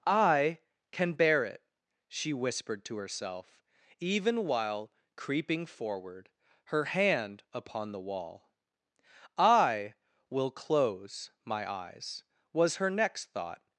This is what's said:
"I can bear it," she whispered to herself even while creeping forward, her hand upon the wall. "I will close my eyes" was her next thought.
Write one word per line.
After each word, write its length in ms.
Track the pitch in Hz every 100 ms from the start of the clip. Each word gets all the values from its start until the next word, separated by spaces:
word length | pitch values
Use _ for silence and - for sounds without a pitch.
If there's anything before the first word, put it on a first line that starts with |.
"I 540 | - 208 196 147 151 170 _ _ _
can 220 | - 175
bear 320 | 156 160 151
it," 160 | 110 - _ _ _ _ _
she 260 | - 156
whispered 500 | 135 123 - - 104
to 120 | - 107
herself 640 | 98 - 98 90 - _ _ _ _ _
even 440 | 175 202 196 233
while 460 | 180 120 107 104 107 _ _
creeping 500 | - - 143 160 160 170
forward, 640 | - 110 98 92 92 92 _ _ _
her 200 | - 151
hand 580 | 143 180 202 147 104 101 _
upon 380 | 123 - 113 107
the 80 | 101
wall. 500 | 95 95 82 95 _ _ _ _ _ _ _ - - -
"I 560 | 196 233 151 110 104 - _ _ _
will 200 | 131 135
close 800 | - - 151 123 95 98 - - _
my 260 | - 107 98
eyes" 540 | 98 90 - - - _ _ _
was 240 | 156 170 -
her 120 | 190
next 360 | 196 208 - -
thought. 340 | 101 85 85 _